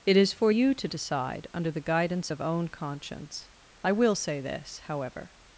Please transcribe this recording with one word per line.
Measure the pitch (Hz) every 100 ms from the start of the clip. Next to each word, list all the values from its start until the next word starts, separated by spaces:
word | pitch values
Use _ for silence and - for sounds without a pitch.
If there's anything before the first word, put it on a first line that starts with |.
It | - 190
is | 196
for | - 220
you | 214 262
to | 269 -
decide | 160 - 143 131 - -
under | 170 165
the | 156
guidance | 147 165 170 180 170
of | 156
own | 160 165 170
conscience. | - 147 143 - - 147 - - - - -
I | 190
will | 208 233 196
say | - 147
this, | 131 139 143 - -
however. | 147 127 - - - -